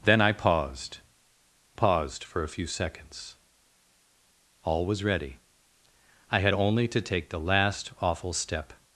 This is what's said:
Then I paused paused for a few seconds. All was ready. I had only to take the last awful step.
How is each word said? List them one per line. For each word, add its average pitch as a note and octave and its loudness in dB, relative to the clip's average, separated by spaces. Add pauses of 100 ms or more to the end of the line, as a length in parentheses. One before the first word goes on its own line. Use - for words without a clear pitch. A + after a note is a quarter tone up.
Then G#2+ 6
I G#2 6
paused D#2 0 (760)
paused E2+ 0
for - -6
a D#2 -4
few E2 -8
seconds. - -10 (1300)
All E2+ 0
was G2 -4
ready. E2 -2 (920)
I G#2 2
had G2 4
only G#2 2
to A#2 0
take F2+ -2
the E2+ -6
last G2 0
awful F2+ -2
step. - -6 (220)